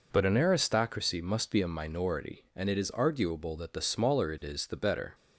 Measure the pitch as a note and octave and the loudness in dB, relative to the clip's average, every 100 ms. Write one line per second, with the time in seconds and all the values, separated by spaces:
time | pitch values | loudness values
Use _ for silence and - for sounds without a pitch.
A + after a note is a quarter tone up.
0 | _ G#2 F#2+ A2 F3 F3+ - A2 A#2 - | _ 2 4 4 4 4 4 2 0 -2
1 | - E2+ F2 A#2 - G#2+ F2 D#2+ D#2 E2 | -4 -4 -2 -2 2 0 2 -2 -4 -2
2 | F2+ D2+ - - _ - G2 G2+ G2 - | -2 -2 -6 -14 _ -4 -2 0 -2 0
3 | D3 D3+ F2+ D#2+ E2 D#2 E2+ D#2+ - - | 0 2 -2 0 -6 -6 -8 -6 -4 0
4 | A#2+ C#3+ E2 D#2 D2 C#2+ - - G#2 F2 | 2 2 0 -2 -6 -8 -8 -2 0 0
5 | F2 - _ | -6 -12 _